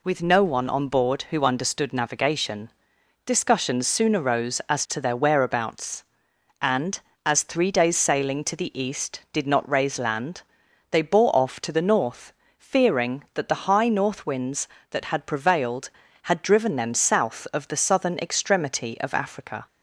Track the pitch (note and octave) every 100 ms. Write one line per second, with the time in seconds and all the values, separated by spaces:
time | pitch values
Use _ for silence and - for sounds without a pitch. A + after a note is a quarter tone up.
0 | F#3 F3+ E3+ F#3 F#3+ B2+ B2+ C#3 C#3 C3+
1 | B2 C#3 - D#3 C3+ B2+ - - C#3+ C3
2 | A#2 A#2+ C3+ D#3 - G#2 A2 _ _ _
3 | _ _ - B3 - A#3 - B2 B2 -
4 | A3+ G#3 C3 A#2 A#2+ - - D3 - D#3+
5 | B2+ B2 D3 D3 B2+ A#2+ A2+ - - -
6 | _ _ _ _ _ _ C#3 C3 E3 -
7 | _ _ D3+ D3 - E3 F#3 G3 E3+ E3
8 | - C#3 C3+ C#3 D3 D#3+ F3+ B2+ C3 C#3
9 | - - _ D#3 C#3 C#3 - C#3 C#3 C3+
10 | A#2 A2 C3 F3+ _ _ _ _ _ E3
11 | D#3+ G#3 A#3 - C3 - - D#3 F3+ G#3+
12 | B2 - - _ _ _ _ C4+ B3 C3+
13 | A#2+ C3+ - - C#3 D3+ - G3+ A#3+ G#3
14 | G3+ G3+ - C3 B2+ C#3+ - - _ -
15 | - D3+ - C#3+ D#3+ F3 A#2+ B2 - _
16 | _ _ - E3+ - G#3+ A3 C3 A#2 A#2
17 | - G3+ A#2 - - D3 - D3 - F#3
18 | F3 F3 - - - G3 C#3 - A#2 A#2
19 | C3+ - C3+ - - A2 - _